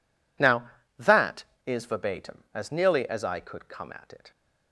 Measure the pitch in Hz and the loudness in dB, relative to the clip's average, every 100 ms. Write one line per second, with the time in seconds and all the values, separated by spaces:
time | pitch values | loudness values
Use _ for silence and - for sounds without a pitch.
0 | _ _ _ _ 139 120 120 _ _ - | _ _ _ _ 4 4 -2 _ _ -2
1 | 123 208 110 - - _ - 120 110 107 | 4 4 4 -6 -20 _ -6 -6 -4 -4
2 | 104 90 - - _ 113 104 156 185 151 | -4 -6 -12 -20 _ -10 -6 0 2 2
3 | 117 107 101 90 - 85 - - 78 - | -2 -4 -4 -6 -10 -16 -16 -16 -14 -16
4 | _ - - _ _ _ _ | _ -20 -20 _ _ _ _